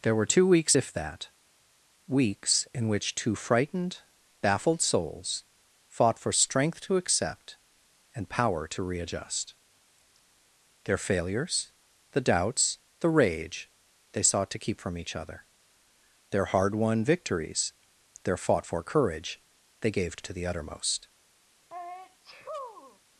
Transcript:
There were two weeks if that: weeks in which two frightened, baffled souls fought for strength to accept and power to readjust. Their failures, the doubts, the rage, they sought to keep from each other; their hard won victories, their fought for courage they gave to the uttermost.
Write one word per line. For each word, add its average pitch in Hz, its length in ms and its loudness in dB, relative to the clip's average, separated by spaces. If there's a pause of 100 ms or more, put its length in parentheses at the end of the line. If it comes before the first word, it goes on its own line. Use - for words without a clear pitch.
There 113 120 4
were 110 100 2
two 185 220 6
weeks 170 280 6
if - 200 2
that: 78 340 -8 (800)
weeks 127 680 0
in 117 140 -2
which 104 280 0
two 104 200 0
frightened, 180 640 0 (420)
baffled 131 400 2
souls 85 640 -2 (460)
fought 117 280 4
for 107 140 -4
strength - 500 2
to 196 140 0
accept - 640 -2 (580)
and 98 140 -8
power 90 380 0
to - 140 -6
readjust. 90 760 -6 (1300)
Their 98 120 2
failures, 98 760 -2 (380)
the 143 100 0
doubts, 101 560 2 (220)
the 170 100 2
rage, 85 600 2 (440)
they 101 100 0
sought 98 280 2
to 107 80 -8
keep - 200 -6
from 87 180 -6
each 85 200 -8
other; - 280 -12 (840)
their 95 160 2
hard 98 300 2
won 110 280 2
victories, 92 680 -2 (500)
their 92 140 0
fought 92 280 0
for 82 160 -4
courage 82 600 -2 (400)
they 113 100 0
gave 90 240 -2
to - 160 -14
the 90 140 -6
uttermost. - 640 -6 (2000)